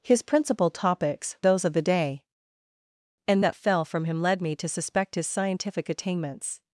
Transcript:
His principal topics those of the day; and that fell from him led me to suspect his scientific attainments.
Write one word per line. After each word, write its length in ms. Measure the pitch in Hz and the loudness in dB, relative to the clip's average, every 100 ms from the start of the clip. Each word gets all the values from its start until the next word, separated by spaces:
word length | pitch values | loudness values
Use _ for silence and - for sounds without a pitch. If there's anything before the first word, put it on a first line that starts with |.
His 200 | - 240 | 4 2
principal 480 | - 302 294 240 175 | 4 0 2 0 0
topics 680 | - 190 180 147 - - - | 2 -2 0 -2 -4 -10 0
those 220 | 190 190 | 2 2
of 100 | 180 | 2
the 80 | 156 | 0
day; 400 | 156 180 147 139 _ _ _ _ _ _ _ _ _ _ - | 2 0 0 -4 _ _ _ _ _ _ _ _ _ _ 2
and 180 | 196 | 4
that 160 | 196 | 4
fell 280 | - 214 180 | 2 0 2
from 220 | 156 170 | 0 -2
him 160 | 160 165 | -2 0
led 220 | 175 190 | 0 0
me 120 | 165 | -2
to 140 | 151 165 | -4 -4
suspect 460 | - - 196 190 | -6 -2 -2 -2
his 120 | 180 160 | -4 -4
scientific 640 | - 196 185 208 180 156 | -2 -2 -2 -4 -6 -6
attainments. 720 | 165 190 175 151 135 - - _ | -6 -4 -4 -4 -8 -12 -12 _